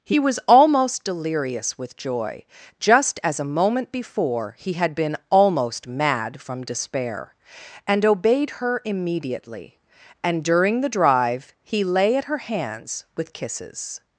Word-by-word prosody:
He - - +2
was 275 -3 +1
almost 260 0 +7
delirious 160 -8 -3
with 125 -1 -11
joy, 120 -5 -6 0.4
just 240 +7 +5
as 160 -3 -1
a 145 - -3
moment 195 - 0
before 120 - -4
he 185 - -6
had 170 -3 -1
been 155 -1 -2
almost 185 - +3
mad 125 -3 -2
from 130 -1 -9
despair, 120 -1 -6 0.5
and 200 +1 +2
obeyed 230 +7 +2
her 245 0 -1
immediately, 170 -9 -6 0.5
and 170 -3 -1
during 180 +8 +3
the 285 +1 -1
drive 130 - +2
he 210 -2 -2
lay 190 +6 +2
at 275 - -2
her 300 +1 -3
hands 230 -4 -6
with - - -7
kisses. - - -8
175 Hz, 140 wpm, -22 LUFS, -, 0.5 s, almost